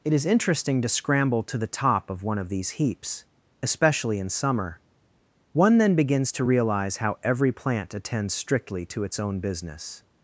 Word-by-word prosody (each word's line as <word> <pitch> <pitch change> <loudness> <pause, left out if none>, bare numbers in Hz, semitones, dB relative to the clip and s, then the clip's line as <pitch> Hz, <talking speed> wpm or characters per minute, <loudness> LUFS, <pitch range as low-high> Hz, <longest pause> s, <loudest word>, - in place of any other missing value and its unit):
It 155 - 0
is 150 -1 +2
interesting 170 - +2
to 120 - -2
scramble 135 +1 +2
to 120 +3 -6
the 110 - -3
top 135 -4 0
of 95 0 -8
one 105 -1 -2
of 95 -2 -7
these 95 -2 -3
heaps, 135 - -3 0.4
especially 130 -9 +2
in 95 -1 -5
summer. 105 - -2 0.7
One 200 +9 +7
then 210 -5 +5
begins 135 -4 +2
to 130 - -2
realize 110 -6 +1
how 105 -2 -2
every 130 +2 +2
plant 115 -7 -4
attends 105 -1 -4
strictly 100 -7 -3
to 100 +4 -5
its 100 - -5
own 100 -2 -3
business. 85 -5 -8
115 Hz, 175 wpm, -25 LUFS, 100-140 Hz, 0.7 s, One